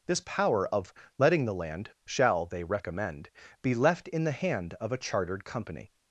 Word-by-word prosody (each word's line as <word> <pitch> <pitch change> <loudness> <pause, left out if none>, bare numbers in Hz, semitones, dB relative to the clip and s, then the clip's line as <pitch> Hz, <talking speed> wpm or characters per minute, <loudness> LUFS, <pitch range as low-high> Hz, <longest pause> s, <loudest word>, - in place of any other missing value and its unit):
This 175 0 +2
power - - +2
of - - -2 0.3
letting 155 -4 +6
the 105 - -1
land 80 -4 -7
shall, 85 - +3
they 90 0 -7
recommend, 90 -3 -4 0.3
be 130 -2 +1
left 155 +8 +4
in 160 -1 -2
the 155 - +1
hand 135 - -2
of 110 - -6
a 130 - 0
Chartered 95 -6 -3
Company. - - -9
105 Hz, 175 wpm, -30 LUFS, -, 0.3 s, letting